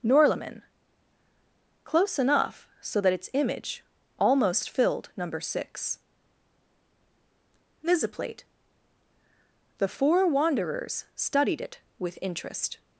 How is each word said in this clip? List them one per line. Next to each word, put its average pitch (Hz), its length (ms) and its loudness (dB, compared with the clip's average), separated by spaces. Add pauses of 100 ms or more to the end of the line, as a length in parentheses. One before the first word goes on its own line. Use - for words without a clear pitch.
Norlamin 247 580 4 (1200)
close 370 340 2
enough - 500 0 (120)
so - 220 -2
that 185 120 4
its - 200 -6
image 254 500 -2 (340)
almost 226 520 2
filled 190 460 0
number 165 240 -6
six - 600 -8 (1900)
visiplate, - 560 -2 (1300)
the 196 100 0
four 349 400 2
wanderers 277 760 -2 (100)
studied 240 460 0
it - 220 -10 (180)
with 175 220 -6
interest. - 580 -6 (200)